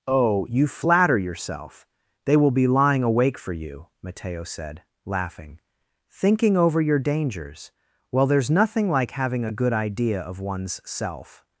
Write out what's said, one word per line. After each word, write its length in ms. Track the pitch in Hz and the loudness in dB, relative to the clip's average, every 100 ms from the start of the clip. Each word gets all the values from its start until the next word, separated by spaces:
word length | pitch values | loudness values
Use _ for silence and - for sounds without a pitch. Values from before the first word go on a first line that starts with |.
| - | 0
"Oh, 400 | 135 117 101 87 | 2 2 2 0
you 180 | 117 | 0
flatter 520 | 143 - 151 175 175 117 | 0 0 2 4 4 2
yourself 680 | 90 85 - 78 76 - _ _ _ _ | 0 -6 -8 -10 -12 -18 _ _ _ _
they 100 | - 147 | 2 4
will 140 | 147 | 4
be 160 | 127 127 | 4 4
lying 360 | 131 143 135 | 4 4 2
awake 340 | 120 113 131 123 | 2 2 2 0
for 160 | - | -8
you," 340 | 85 78 71 80 _ | -8 -8 -12 -16 _
Matteo 420 | 92 - 95 87 | -14 -10 -8 -8
said, 380 | 85 - 76 76 _ _ | -10 -10 -10 -12 _ _
laughing. 540 | - 95 90 - 76 78 _ _ _ _ _ | -6 -6 -6 -10 -18 -20 _ _ _ _ _
"Thinking 480 | - 190 220 220 190 | -2 0 4 4 4
over 240 | 170 160 | 4 2
your 180 | 151 147 | 2 2
dangers! 720 | 131 151 147 95 71 73 - _ _ _ _ | 0 -2 -2 -4 -10 -14 -20 _ _ _ _
Well, 140 | 127 | 0
there's 240 | 135 143 120 | 4 2 4
nothing 400 | 165 214 226 202 | 2 2 0 0
like 220 | 143 127 | 0 -2
having 340 | 135 131 123 | -4 -4 -2
a 60 | 113 | -4
good 220 | 107 123 | -2 0
idea 460 | 113 107 101 117 98 | 0 -2 -2 0 0
of 200 | 78 92 | -4 -8
one's 420 | 98 95 92 - - | -6 -4 -6 -8 -12
self." 560 | - 98 76 - - _ _ | -8 -8 -8 -16 -20 _ _